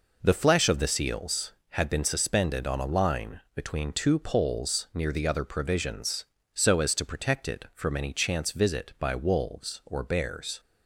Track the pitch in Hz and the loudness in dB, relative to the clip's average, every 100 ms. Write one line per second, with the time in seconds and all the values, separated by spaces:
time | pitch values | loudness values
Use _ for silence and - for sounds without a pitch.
0 | _ _ - - 151 165 - 73 71 - | _ _ 2 6 6 6 4 2 2 0
1 | 67 57 - - - _ _ - 78 76 | -2 -2 -4 -4 -6 _ _ -2 0 0
2 | 73 78 - 104 87 65 65 67 65 87 | 0 0 2 2 2 0 -2 -2 0 2
3 | 98 65 55 - _ - - 78 76 - | 2 0 -6 -14 _ -10 -6 -4 -2 0
4 | 143 156 - 120 71 58 62 - - 85 | 2 2 2 2 2 0 -2 -4 -4 -2
5 | 78 76 78 73 69 - 73 90 65 - | -2 0 0 0 -2 -4 -2 -2 -2 -6
6 | - - - _ _ - 110 87 73 - | -6 -6 -10 _ _ 0 4 4 4 0
7 | 85 - - 135 - 55 - - 78 71 | -4 -4 -2 -2 -4 -8 -12 -6 -2 -2
8 | 69 - - 85 - - 104 71 - - | -4 -2 -2 0 -2 2 2 0 -8 -4
9 | 69 64 80 87 62 - - - - 69 | -4 0 2 2 0 -8 -12 -12 -8 -6
10 | 64 87 67 - - - _ _ | -2 -2 -2 -6 -10 -12 _ _